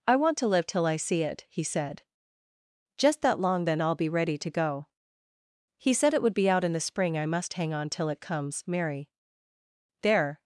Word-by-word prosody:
"I 245 - +7
want 315 +3 +3
to 250 - +1
live 180 -5 +3
till 175 -2 0
I 160 -1 +1
see 170 +1 0
it," 150 - -5
he 165 - -5
said, 150 -2 -4 1.0
"just 300 +2 +4
that 265 -9 +3
long 185 -1 +1
then 165 -1 +1
I'll 160 +1 +1
be 160 -1 -1
ready 165 -1 0
to 155 - -5
go. 150 -3 -2 0.9
He 265 - +2
said 295 +5 +4
it 290 -5 +2
would 230 -2 +3
be 195 0 +3
out 185 -1 +3
in 175 -1 +1
the 165 - -1
spring 175 +1 -1
I 155 0 -2
must 170 +2 -2
hang 165 -3 -3
on 150 0 -4
till 160 0 -2
it 150 -1 -5
comes, 145 -5 -5
Mary." 160 -6 -4 0.9
There 155 -9 +2
170 Hz, 210 wpm, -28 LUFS, 155-195 Hz, 1.0 s, I